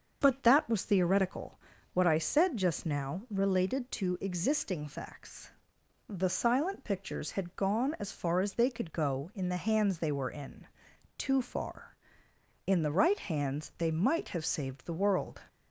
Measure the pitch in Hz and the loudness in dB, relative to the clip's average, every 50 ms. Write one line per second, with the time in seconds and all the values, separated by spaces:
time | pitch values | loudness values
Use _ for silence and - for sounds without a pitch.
0 | _ _ _ _ - 277 262 - - 233 262 302 - - 226 196 - - 202 185 | _ _ _ _ 4 4 4 6 6 6 6 6 4 2 -2 -2 2 2 2 4
1 | 175 170 190 202 190 - - 117 80 - - _ - - - - _ _ _ 180 | 4 4 4 2 2 0 -4 -8 -8 -8 -12 _ -20 -20 -20 -20 _ _ _ 2
2 | 180 170 156 165 - - - 294 359 370 294 202 185 175 160 - - 160 143 143 | 4 4 4 4 2 2 4 4 4 4 2 0 0 0 0 0 -2 -2 -2 -2
3 | 139 135 151 190 233 _ 208 190 196 202 190 185 185 185 - 233 247 _ - - | -2 -2 -4 -6 -6 _ -2 0 2 2 2 2 2 2 0 -2 -2 _ -4 -2
4 | 196 180 180 - - 196 180 170 170 240 302 - - - 185 151 147 147 - 147 | 0 -2 0 -2 -2 -4 -2 0 0 0 0 0 -2 -2 -4 -4 -4 -6 -8 -10
5 | - - - - - - - - - - - _ _ _ _ _ _ _ _ _ | -10 -10 -14 -18 -14 -10 -10 -10 -10 -12 -18 _ _ _ _ _ _ _ _ _
6 | _ - 208 170 190 175 - - - 233 240 269 302 370 392 - _ - 202 - | _ -10 -4 -2 0 0 0 2 2 2 2 2 0 -2 -4 -6 _ -4 -4 -4
7 | - - 147 147 147 - - 208 175 175 _ - 202 190 208 226 254 277 302 - | -2 -8 -6 -6 -6 -4 -4 -4 -4 -4 _ -2 -2 0 0 0 0 0 -2 -4
8 | 208 - - - - 165 170 180 196 202 - - 233 269 254 - 196 165 - - | -6 -8 -8 -4 -2 0 2 2 0 0 2 2 2 2 2 -4 -6 -4 -2 -2
9 | 156 143 135 135 147 185 - 208 180 180 180 175 - 214 220 220 214 202 180 160 | 0 0 0 -2 -6 -8 -6 -4 -4 -2 -2 -2 0 0 2 2 2 2 0 0
10 | 165 151 147 139 135 123 - 147 143 - - - - - _ _ - - - _ | 0 -2 0 0 -2 -4 -4 -6 -10 -10 -12 -14 -18 -20 _ _ -20 -20 -20 _
11 | _ _ _ - - - 269 269 240 - - - - - - - - - - _ | _ _ _ -8 -2 0 0 0 0 -2 -4 -4 -4 -4 -8 -12 -18 -20 -20 _
12 | _ - _ - _ _ _ _ _ _ _ _ _ - 196 175 156 147 147 175 | _ -20 _ -20 _ _ _ _ _ _ _ _ _ 0 2 2 2 0 2 2
13 | 247 359 403 - - - 165 147 143 135 135 151 - - _ - 170 165 160 160 | 2 2 2 -2 -2 -2 -2 0 0 0 -2 -4 -6 -8 _ -2 -2 0 0 2
14 | 185 254 330 - - - - 165 156 - - - 139 135 127 - - - 165 165 | 2 2 0 0 -4 -4 -6 -4 -2 -2 -2 -2 -4 -6 -6 -8 -8 -8 -4 0
15 | 196 208 196 156 - - 135 - - - _ _ _ _ | 0 2 2 0 -2 -4 -10 -16 -20 -20 _ _ _ _